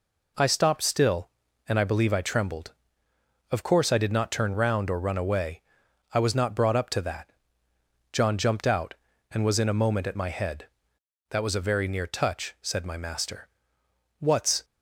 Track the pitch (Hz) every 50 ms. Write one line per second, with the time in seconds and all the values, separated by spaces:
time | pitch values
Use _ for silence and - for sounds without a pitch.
0 | _ _ _ _ _ _ _ - 139 131 - - 170 156 151 - - - - -
1 | 143 117 90 85 92 _ _ _ _ _ _ _ _ - 110 107 104 95 110 107
2 | 113 107 104 92 90 - - 120 101 92 82 80 80 - _ _ _ _ _ _
3 | _ _ _ _ _ _ _ _ _ _ - 113 - - - 170 - - 123 113
4 | 110 104 104 113 113 - - - 113 101 98 101 113 120 113 107 101 92 90 87
5 | 90 98 95 95 90 95 104 98 85 80 82 - _ _ _ _ _ _ _ _
6 | _ _ - 117 117 117 107 131 123 113 107 127 117 110 110 123 123 - - 107
7 | 87 87 82 80 - _ _ _ _ _ _ _ _ _ _ _ _ _ _ _
8 | _ _ - - 117 110 107 98 - 117 110 107 - 127 110 87 80 - - _
9 | _ _ _ _ _ _ - 113 107 107 104 110 110 107 104 107 110 113 107 101
10 | 92 98 95 101 92 92 85 - 104 85 76 76 - _ _ _ _ _ _ _
11 | _ _ _ _ _ _ - 110 110 110 92 101 87 104 104 101 98 95 95 95
12 | 90 - - - 147 107 85 - - - - _ - - - 95 85 90 82 85
13 | 82 82 82 - - - - - - _ _ _ _ _ _ _ _ _ _ _
14 | _ _ _ _ 151 147 151 - - - - - - _ _ _